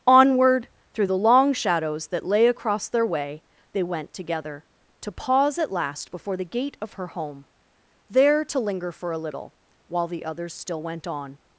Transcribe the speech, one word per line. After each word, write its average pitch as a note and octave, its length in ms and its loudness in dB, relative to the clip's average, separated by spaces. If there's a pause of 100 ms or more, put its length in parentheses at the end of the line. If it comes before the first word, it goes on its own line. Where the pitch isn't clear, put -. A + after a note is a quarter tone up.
Onward, C4 600 6 (260)
through G3+ 140 0
the F#3 120 0
long B3+ 340 6
shadows D#3+ 560 -2
that - 180 -4
lay G#3 200 4
across A#3 420 -2
their A3+ 180 0
way, D3+ 360 -4 (320)
they F#3+ 100 0
went E3+ 300 -6
together, D#3 520 -8 (360)
to G3 100 -8
pause C4+ 460 0
at E4 140 -2
last D3+ 380 -4
before F#3 280 -6
the F#3 60 -4
gate B3+ 360 -6
of A#3 140 -10
her F3+ 140 -8
home, D3 380 -10 (640)
there C#4+ 360 4
to C#4+ 140 -4
linger F#3+ 320 -4
for E3+ 200 -8
a E3 60 -4
little, D3+ 360 -10 (340)
while E3+ 200 -2
the E3+ 160 -8
others E3 300 -8
still D#3+ 280 -8
went E3 240 -8
on. C#3+ 340 -8 (200)